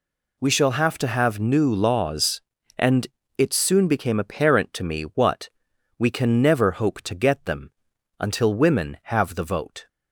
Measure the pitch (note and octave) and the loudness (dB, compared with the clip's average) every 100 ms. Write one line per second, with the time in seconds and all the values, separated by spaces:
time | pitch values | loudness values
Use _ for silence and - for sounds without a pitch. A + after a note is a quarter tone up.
0 | _ _ _ _ C3+ C3+ C#3 B2 D#3+ - | _ _ _ _ -2 2 0 2 -2 -2
1 | B2+ A#2+ A#2+ G#2 A2 C#3+ D3 G2+ A2 A#2+ | -4 0 0 0 0 2 2 2 0 0
2 | D#2+ D#2 - - _ _ _ - C3 C3 | -2 -2 -4 -4 _ _ _ -2 2 2
3 | - _ _ - C3 - - F#3+ F#3 C#3+ | -2 _ _ -2 -2 0 2 2 2 0
4 | B2+ G#2+ G2+ - D3+ B2 - - F2+ D#2 | 0 -2 -4 -2 2 2 0 -6 -6 -6
5 | D2+ - A#2 - - _ _ _ _ _ | -6 0 0 0 -12 _ _ _ _ _
6 | A#2 - A#2 A#2 C#3 D#3 G2+ - G#2+ - | -2 0 0 4 4 4 0 0 -4 -4
7 | - F#2 B2+ C#3 - D2 C#2 _ _ _ | -14 0 0 0 -4 -8 -10 _ _ _
8 | _ _ G#2+ - A2 G#2 D#3+ B2+ D2 - | _ _ -6 0 0 2 2 2 -2 -10
9 | - A2 F#2+ F#2 E2 F2 C2+ - - _ | -4 -2 -2 -4 -6 -6 -6 -16 -20 _
10 | _ | _